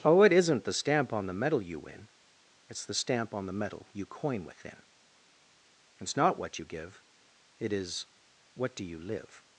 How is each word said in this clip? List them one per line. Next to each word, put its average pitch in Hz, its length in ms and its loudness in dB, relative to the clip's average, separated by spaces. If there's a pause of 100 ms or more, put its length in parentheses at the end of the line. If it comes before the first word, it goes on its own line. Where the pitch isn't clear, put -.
Oh, 175 200 8
it 202 100 10
isn't 170 300 4
the 98 100 -2
stamp 143 400 0
on 101 140 -4
the 90 60 -4
metal 127 280 0
you 85 180 -8
win; 98 280 -16 (640)
It's - 160 -12
the 104 80 -8
stamp 117 400 -2
on 98 120 -4
the 92 80 -6
metal 101 400 -6
you 98 120 -6
coin 120 400 -6
within. - 360 -16 (1200)
It's - 180 -6
not 151 220 2
what 85 200 -8
you 82 60 -10
give; 82 380 -12 (560)
It 110 140 -4
is 92 340 -6 (480)
"What 123 220 -6
do 117 80 -8
you 82 140 -10
live?" 92 460 -12 (140)